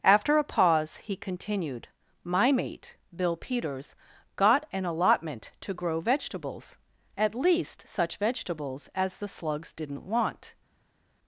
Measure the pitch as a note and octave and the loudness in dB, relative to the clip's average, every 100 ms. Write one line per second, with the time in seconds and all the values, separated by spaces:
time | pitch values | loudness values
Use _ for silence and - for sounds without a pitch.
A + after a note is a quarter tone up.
0 | F#3 G#3 - D4+ D4 - F3+ D#3+ D#3 - | 6 4 6 2 2 4 6 6 2 -8
1 | - F#3+ - F3+ - G#3 D#3+ A#2+ - _ | -6 -6 -4 -6 -4 -2 -2 -6 -10 _
2 | _ _ F3 F3+ A#3+ B3+ C3+ - - - | _ _ -2 2 4 2 0 -6 -14 -20
3 | _ E3+ F3+ E3+ - B3 D#3+ C3+ - - | _ -2 -2 -2 -2 -2 -2 -6 -10 -18
4 | - - _ - G3 C#4 - F#3+ F#3 E3 | -20 -20 _ 2 4 4 2 -4 -2 2
5 | F#3 A3+ D#3+ A#2+ - _ - F3+ F3 D#3+ | 4 4 0 -8 -10 _ -8 -4 -2 0
6 | F#3 C#4+ - F3 D3 G2+ - - _ _ | 2 0 0 -6 -6 -8 -14 -20 _ _
7 | _ - G#3+ A3 E4+ D4+ D3 - - - | _ -2 -2 2 2 2 0 -10 -8 -2
8 | E3+ - G#3 B3 - D#3 C#3 C3 - F#3+ | -2 0 -2 -2 -6 -4 -4 -6 -6 -2
9 | F#3+ - G3+ - D#3+ D3+ D#3+ - D3 C#3+ | -2 -4 -10 -6 -4 -4 -6 -10 -8 -8
10 | F3+ A3+ F#3+ - - _ _ _ _ _ | -2 0 0 -4 -18 _ _ _ _ _
11 | _ _ | _ _